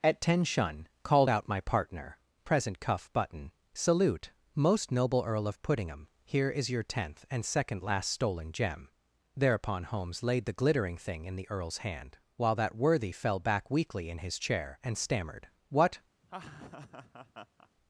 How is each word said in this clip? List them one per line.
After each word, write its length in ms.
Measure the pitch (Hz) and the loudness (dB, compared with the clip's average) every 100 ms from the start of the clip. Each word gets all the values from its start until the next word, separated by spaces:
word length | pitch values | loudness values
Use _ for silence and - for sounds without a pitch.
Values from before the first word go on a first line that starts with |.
"At 160 | 160 156 | 4 4
ten 260 | - 175 | 4 4
shun!" 420 | 170 - 92 76 80 _ | 4 2 0 -2 -14 _
called 260 | - 143 131 | 4 6 8
out 220 | 107 - | 4 2
my 100 | 98 | -2
partner. 600 | - 110 87 85 67 - _ _ | 2 0 0 -8 -10 -16 _ _
"Present 340 | - 151 113 95 | 0 2 2 -4
cuff 340 | - 95 - | -2 -2 0
button! 380 | 120 101 80 71 _ _ | -2 -2 -6 -12 _ _
Salute! 580 | - - 170 185 85 - _ _ | -2 2 4 4 2 -6 _ _
Most 380 | - 151 208 - | 2 4 4 2
noble 320 | 123 123 127 | 0 2 2
Earl 240 | 110 110 104 | 2 0 -2
of 120 | - | -4
Puddingham, 460 | - 139 87 73 76 _ | -2 -2 -2 -8 -18 _
here 240 | _ 143 135 | _ 0 0
is 220 | 143 117 | 0 -2
your 140 | 120 | -2
tenth 400 | 104 - 82 - - | -2 -4 -4 -8 -6
and 160 | 127 | -4
second 380 | - 147 131 104 | -2 -2 -2 -4
last 260 | 101 98 - | -2 -2 -2
stolen 440 | - 117 85 80 | -2 -2 -2 -6
gem!" 380 | - 101 73 - _ _ _ _ | -2 -2 -2 -14 _ _ _ _
Thereupon 480 | - 135 110 - 95 | 0 2 2 0 -4
Holmes 400 | 90 107 87 87 | -4 -4 -4 -4
laid 220 | 120 127 | 0 0
the 80 | 110 | -2
glittering 460 | 98 135 147 92 85 | 0 2 2 0 -4
thing 260 | - 82 | -8 -8
in 100 | 90 | -6
the 160 | 92 92 | -8 -6
Earl's 280 | 101 85 - | -6 -6 -6
hand, 380 | 107 76 64 - _ - | -6 -8 -12 -20 _ -2
while 180 | 117 | 0
that 220 | 110 110 110 | 2 0 2
worthy 340 | 143 160 104 | 2 4 0
fell 300 | - 120 98 | -2 0 0
back 300 | 110 101 - | 2 0 0
weakly 380 | 147 165 104 82 | -2 0 -6 -6
in 100 | 85 | -6
his 200 | 90 - | -6 -6
chair 400 | - 104 69 - | -2 -2 -2 -8
and 160 | 127 110 | -6 -4
stammered: 500 | - 120 80 - - _ _ | -2 -2 -2 -10 -18 _ _
"What? 300 | 143 180 - _ _ _ 185 - - - - 147 - 131 127 123 - - _ - _ | 2 2 2 _ _ _ -16 -14 -16 -16 -16 -16 -18 -20 -20 -18 -18 -18 _ -20 _